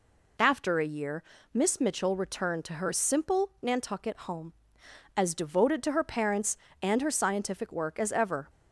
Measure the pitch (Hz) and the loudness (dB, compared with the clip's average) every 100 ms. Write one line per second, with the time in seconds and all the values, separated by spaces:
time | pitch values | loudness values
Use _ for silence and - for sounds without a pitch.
0 | _ _ _ - - - - 165 156 151 | _ _ _ 4 4 4 0 0 0 -2
1 | 143 156 - - _ 226 277 - 233 - | -4 -6 -10 -20 _ 0 0 2 0 2
2 | 190 190 185 - 180 165 - 160 175 - | -2 0 -4 -2 -2 -2 -4 -6 -2 -2
3 | - 285 320 381 392 _ 240 247 - 190 | 0 0 2 0 0 _ -2 -2 -2 -6
4 | 220 - - 170 165 _ _ _ - - | -6 -8 -8 -8 -10 _ _ _ -20 -20
5 | - - 185 160 156 180 254 311 302 294 | -4 0 0 0 0 4 4 4 0 0
6 | 311 240 214 202 214 - - - 185 226 | 0 0 0 0 -2 -6 -10 -6 0 2
7 | 294 - 196 202 202 185 226 165 160 - | 2 0 0 0 -4 -6 -6 -4 -4 -2
8 | 214 214 214 147 139 _ _ | -2 0 0 -2 -6 _ _